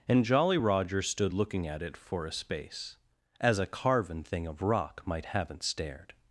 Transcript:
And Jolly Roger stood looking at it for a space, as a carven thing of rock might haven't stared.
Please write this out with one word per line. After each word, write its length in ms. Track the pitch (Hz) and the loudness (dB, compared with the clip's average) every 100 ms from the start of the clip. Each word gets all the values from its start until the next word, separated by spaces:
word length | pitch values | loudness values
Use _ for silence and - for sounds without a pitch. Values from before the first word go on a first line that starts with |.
| - | 4
And 180 | 123 | 4
Jolly 320 | 113 135 175 180 | 6 4 4 4
Roger 460 | 110 95 90 98 | 4 2 2 -2
stood 320 | - - 98 | -2 0 0
looking 340 | 92 104 98 82 | 2 0 -2 -4
at 160 | 78 | -6
it 140 | 82 - | -8 -10
for 300 | - 92 80 | -6 -6 -4
a 60 | |
space, 640 | - - 78 69 - - - _ _ _ _ | -8 -6 -8 -8 -12 -14 -16 _ _ _ _
as 180 | 120 101 | 2 2
a 80 | 92 | -2
carven 580 | - 131 127 87 82 | 0 2 2 2 -6
thing 240 | 78 87 82 | -4 -4 -4
of 160 | 76 | -2
rock 400 | 95 110 76 - | 0 2 -2 -8
might 220 | - 82 - | -4 -4 -2
haven't 360 | 101 85 - | -4 -4 -6
stared. 520 | - - 78 65 - - _ | -6 -6 -8 -10 -18 -20 _